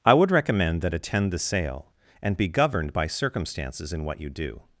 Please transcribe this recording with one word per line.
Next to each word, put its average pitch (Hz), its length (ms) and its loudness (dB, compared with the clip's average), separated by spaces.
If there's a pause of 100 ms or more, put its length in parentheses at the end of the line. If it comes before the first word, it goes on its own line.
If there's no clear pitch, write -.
I - 120 8
would 185 160 4
recommend 92 500 2
that 85 140 0
attend 101 360 0
the 87 60 -4
sale, 76 540 -4 (320)
and 101 120 0
be 98 120 0
governed 95 440 0
by 80 140 -2
circumstances 78 880 -6
in 80 100 -6
what 76 160 -6
you 73 120 -8
do. 67 320 -8 (160)